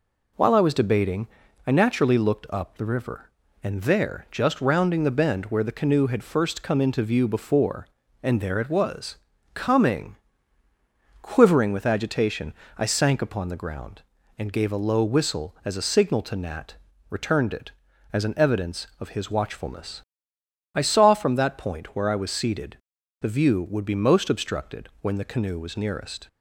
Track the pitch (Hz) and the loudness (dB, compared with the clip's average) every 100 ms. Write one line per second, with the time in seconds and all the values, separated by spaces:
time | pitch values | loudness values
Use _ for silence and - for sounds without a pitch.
0 | _ _ _ - 226 226 170 139 101 107 | _ _ _ 0 4 6 4 2 2 2
1 | 95 92 113 _ _ _ - 139 233 - | 2 -2 -6 _ _ _ 0 2 2 2
2 | 131 123 107 104 - 98 92 - 107 120 | 4 4 4 0 -4 -8 -8 -8 -6 -4
3 | - - - _ _ _ 101 98 107 202 | -6 -14 -16 _ _ _ -6 -4 0 2
4 | - - - - 131 - 131 165 180 165 | 0 -6 -12 0 0 2 2 2 2 2
5 | 151 127 156 95 98 107 110 - 147 143 | 2 2 2 0 -2 -2 -2 -2 2 2
6 | 135 120 - 156 165 - - 143 135 127 | 2 -2 -2 -2 -2 -4 -2 2 2 0
7 | 107 120 123 110 - 147 113 - - _ | 0 2 2 -2 2 2 2 -2 -14 _
8 | _ _ 127 117 95 98 120 185 165 - | _ _ -2 0 0 -2 -2 -2 -2 -4
9 | - - _ _ _ - - 262 160 85 | -14 -16 _ _ _ -8 0 4 4 0
10 | 50 - _ _ _ _ _ _ _ _ | -8 -18 _ _ _ _ _ _ _ _
11 | _ - - - 220 156 107 98 120 107 | _ -20 -2 6 6 6 2 0 0 0
12 | 110 - 110 - 78 - - - 110 - | -2 0 -2 -2 -10 -12 -20 -6 -4 2
13 | 143 135 110 101 90 87 85 73 57 - | 2 2 -2 -4 -6 -6 -8 -8 -12 -18
14 | _ _ _ - 107 110 107 101 107 113 | _ _ _ -8 -4 -2 0 0 0 2
15 | 110 139 156 82 82 _ 104 95 - - | 2 2 0 -6 -10 _ -8 -6 0 2
16 | 196 127 - 98 87 78 - - _ _ | 2 0 -2 -6 -6 -10 -14 -20 _ _
17 | _ 139 - 156 117 - - _ _ _ | _ -10 0 0 0 -4 -12 _ _ _
18 | _ 104 107 107 151 110 87 85 - _ | _ -4 -2 2 2 2 -2 -8 -14 _
19 | - 107 98 107 104 - 69 - - - | -10 -8 -2 -2 -2 -6 -10 -10 -14 -18
20 | _ _ _ _ _ _ _ 143 143 - | _ _ _ _ _ _ _ -4 2 6
21 | 214 208 143 127 135 - 104 80 - - | 6 6 2 0 0 -2 -8 -8 -8 -4
22 | 101 107 95 - 120 95 - - _ _ | -2 -2 -4 -4 -4 -4 -8 -16 _ _
23 | _ _ 113 117 156 98 80 104 101 101 | _ _ -4 2 2 2 -2 -4 -2 2
24 | 110 190 - 117 - 76 - - - _ | 4 4 2 -4 -2 -6 -8 -16 -16 _
25 | 101 98 98 127 101 85 82 - 104 90 | -6 -4 -4 -4 -4 -6 -8 -6 -4 -6
26 | - - - _ | -10 -16 -18 _